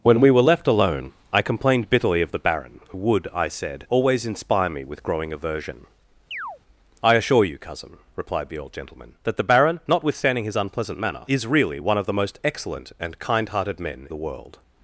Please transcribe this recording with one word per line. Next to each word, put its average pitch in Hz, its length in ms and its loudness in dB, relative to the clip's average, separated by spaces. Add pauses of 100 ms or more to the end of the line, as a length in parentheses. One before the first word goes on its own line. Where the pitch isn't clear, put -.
When 117 160 8
we 135 120 10
were 123 100 6
left 160 240 4
alone, 90 480 0 (180)
I 101 120 2
complained 127 480 0
bitterly 92 320 2
of 78 80 -4
the 85 80 -6
Baron, 73 400 -2 (100)
who - 80 -14
would, 98 380 0
I 85 160 -2
said, 73 400 -10
always 127 360 2
inspire 101 440 0
me 71 160 -8
with 73 180 -12
growing 80 300 -2
aversion." 78 540 -8 (1160)
I 113 100 6
assure 113 320 4
you, 71 120 -8
cousin," - 420 -16 (180)
replied 76 320 -6
the 76 80 -8
old 69 160 -12
gentleman," 64 400 -16 (100)
that 113 140 -2
the 95 100 -2
Baron, 147 400 4
notwithstanding 143 560 0
his 107 140 -4
unpleasant 101 420 -4
manner, - 260 -6
is 131 220 -2
really 107 320 0
one 101 160 2
of 98 100 0
the 107 60 -2
most 101 320 -2
excellent 78 560 -6
and 85 180 -10
kind 113 300 -2
hearted 95 320 -4
men 76 300 -8
the 78 120 -8
world. 67 360 -10 (260)